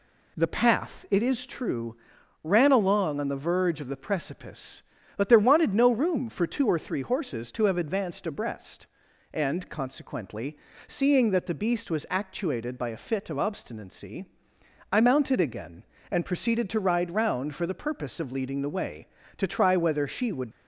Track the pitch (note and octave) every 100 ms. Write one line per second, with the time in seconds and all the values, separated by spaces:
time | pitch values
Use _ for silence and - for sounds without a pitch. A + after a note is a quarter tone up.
0 | _ _ _ - D#3+ - A#3+ D3 A3+ -
1 | - G3+ A#3+ B3 - - A#3+ A#2+ A#2 A2
2 | _ - _ _ D#3 G3+ C#4+ B3+ F#3+ G#3
3 | F3+ C#3+ C#3 C#3 D3+ F3+ F#3 D3+ B2+ C3+
4 | - F#3+ - - G2+ F2+ - - _ _
5 | _ - G3+ A3+ G#3+ D#4 D4+ G3 B3 A3
6 | E4 D4 A#2+ - E3+ - B3+ E3+ - D3+
7 | C3 C4 C#4+ A#2 A#2+ - G#3 F3 D3+ F#3+
8 | F#3 - E3 D3 G#3+ - - - - _
9 | _ _ _ - C#3 E3+ - - C3 -
10 | - C3 F#2+ G#2 C3+ D3+ - - - -
11 | C#4 C#4 A3+ F#3+ F3+ D3+ A3 A#3+ - D#3+
12 | - F#3 G#3 - F#3 A#2+ A#2 B2+ A#2+ A2
13 | - G#3+ G3 C#3 F#3+ G3+ - A2 F#2+ -
14 | F#2+ B2 G3 _ _ _ _ _ - G#3
15 | A#3+ C#4+ - B3 D3 G#2 D#2+ E2+ - _
16 | - F3 - F3+ - A3+ G#3+ A3 F#3 F3
17 | F3 F3+ A3+ B2+ C#3+ D3 E3+ F3 D4 -
18 | C#3 - C#3 C3+ C3 C#3 C#3 F3+ A#2+ D2+
19 | - _ - - F#3+ - F#3+ F#3 E3 D3
20 | C#3+ - B3 C#3 A#2+ -